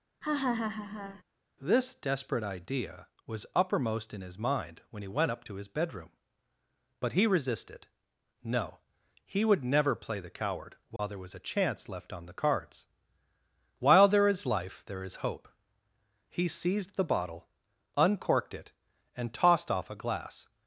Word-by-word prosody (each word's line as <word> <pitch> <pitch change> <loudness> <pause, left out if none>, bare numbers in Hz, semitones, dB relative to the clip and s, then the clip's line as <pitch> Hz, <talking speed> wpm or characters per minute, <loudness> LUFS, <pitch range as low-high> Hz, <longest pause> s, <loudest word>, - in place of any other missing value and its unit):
This 250 - +3
desperate 135 - -2
idea 100 +6 -5 0.2
was 110 -2 -5
uppermost 115 - +1
in 105 - -7
his 90 +1 -12
mind 120 -9 -2
when 105 -1 -9
he 100 - -8
went 150 +5 +2
up - - -11
to 100 - -10
his 100 +1 -8
bedroom. 100 - -4 0.9
But - - -2
he 195 +5 +5
resisted. 140 - 0 0.6
No, 115 -8 -2 0.5
he 200 - 0
would 205 -10 +5
never 145 +3 +3
play 110 -3 -6
the 90 -2 -11
coward - - -5 0.2
while 105 -2 -3
there 105 -1 -9
was 95 -1 -11
a - - -11
chance - - -1
left - - -9
on 85 -1 -10
the 90 - -14
cards; - - -1 0.9
while 195 +2 +10
there 205 0 +6
is 200 -5 +1
life 95 -7 -2
there 95 -1 -7
is 95 - -7
hope. - - -7 0.8
He 175 0 0
seized 180 +4 0
the 190 -4 0
bottle, 85 -1 -2 0.5
uncorked 200 +1 +3
it, - - -11 0.4
and 120 -2 -5
tossed 175 -2 +5
off - - -1
a - - -8
glass. - - -5
125 Hz, 150 wpm, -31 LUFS, -, 0.9 s, while